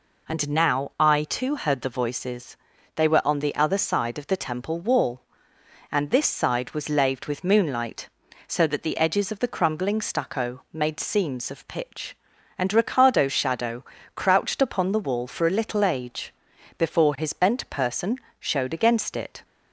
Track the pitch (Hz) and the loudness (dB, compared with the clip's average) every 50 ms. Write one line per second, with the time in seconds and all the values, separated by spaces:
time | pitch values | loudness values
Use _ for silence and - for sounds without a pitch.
0 | _ _ _ _ _ - 147 156 151 143 147 156 165 151 127 131 143 - _ - | _ _ _ _ _ -8 -4 -4 -2 0 2 2 2 2 2 0 -4 -6 _ 2
1 | 156 151 151 147 156 - - - 254 262 294 262 - 156 139 127 - 131 - 127 | 4 4 4 4 0 -4 -4 -4 -2 -4 -4 -2 0 0 0 0 -2 -4 -2 0
2 | 123 117 117 - - 131 123 120 - - - _ _ _ _ _ _ _ _ - | -2 -2 -2 -4 -6 -6 -6 -8 -10 -16 -20 _ _ _ _ _ _ _ _ 0
3 | 156 156 156 156 - 143 151 143 147 147 - - 151 151 185 196 - - 185 143 | 2 4 4 4 4 2 0 0 -2 -2 2 2 2 2 2 -2 0 0 0 0
4 | 117 117 120 - 143 - 190 - - - 123 123 123 - 160 170 175 220 262 233 | 0 -2 -4 -6 -2 -2 -2 -2 -2 -6 -6 -6 -4 -4 -6 -4 0 2 2 2
5 | 151 120 123 127 _ _ _ _ _ _ _ _ _ _ - - - _ - 147 | 2 0 -2 -8 _ _ _ _ _ _ _ _ _ _ -20 -20 -12 _ -2 -2
6 | 147 143 185 277 302 - - - - 135 123 123 127 - - 151 143 - 151 147 | 0 2 2 2 2 0 -2 0 0 0 0 0 -2 -4 -6 -6 -4 0 0 2
7 | 139 135 135 - - - 147 - - 180 208 214 185 151 127 120 120 117 - - | 2 0 -2 -4 -6 -6 -6 -4 0 4 4 4 4 2 -2 -4 -4 -6 -8 -12
8 | - - _ _ _ _ - - - - - - 170 151 147 - - 160 - - | -16 -16 _ _ _ _ -20 -20 -14 -8 2 2 2 2 2 -2 -2 -4 0 2
9 | 160 160 - 202 196 - 214 - - 240 - - 185 156 156 151 185 202 214 220 | 0 2 2 0 0 -2 -2 -4 -4 -4 0 0 0 0 2 0 -2 0 0 -2
10 | - - - 151 135 - - 139 123 123 127 135 _ _ - 160 151 156 151 - | -4 -2 -4 -4 -4 -4 -4 -4 -4 -4 -4 -10 _ _ -4 -2 -2 -2 -2 -6
11 | - - - 208 185 151 131 123 - - 143 - - - - 170 - _ _ - | -10 -2 -2 0 0 0 -4 -6 -6 -10 -12 -14 -14 -10 -8 -8 -8 _ _ -14
12 | - - - _ _ _ _ _ _ _ _ - 185 185 202 220 226 - - - | -14 -14 -14 _ _ _ _ _ _ _ _ -2 -2 2 2 2 2 2 4 6
13 | 262 262 240 165 139 135 - - - 135 127 123 123 117 117 123 - - - - | 6 6 6 4 0 2 0 -2 -2 -2 -2 -2 -4 -6 -6 -8 -12 -18 -20 -20
14 | - - _ - - 190 185 202 - - - - 269 240 - - 175 185 202 220 | -20 -18 _ -2 2 4 4 4 2 0 0 0 -2 0 0 -2 0 0 0 -2
15 | 185 143 127 120 123 127 - - 170 165 185 214 214 - - 208 202 185 147 127 | -2 -2 -2 -2 -2 -6 -2 0 0 2 2 0 -2 -2 0 0 2 2 0 -2
16 | 123 123 _ - - - _ _ _ _ _ _ - - - _ 165 - - 170 | -6 -8 _ -12 -12 -12 _ _ _ _ _ _ -20 -20 -2 _ -2 0 4 4
17 | 160 147 143 - 156 151 - _ 180 202 240 262 - _ - - - - - - | 4 4 2 0 -4 -6 0 _ 2 2 2 0 -6 _ -2 -2 -2 -2 -2 -4
18 | - 190 247 - _ _ _ _ - - - 143 131 127 165 160 - 226 240 220 | -4 -4 -4 -4 _ _ _ _ -8 -4 -2 -2 -2 -2 -2 2 4 4 4 2
19 | - - - 117 - - _ - - _ _ _ _ _ | -2 -4 -6 -6 -8 -8 _ -18 -20 _ _ _ _ _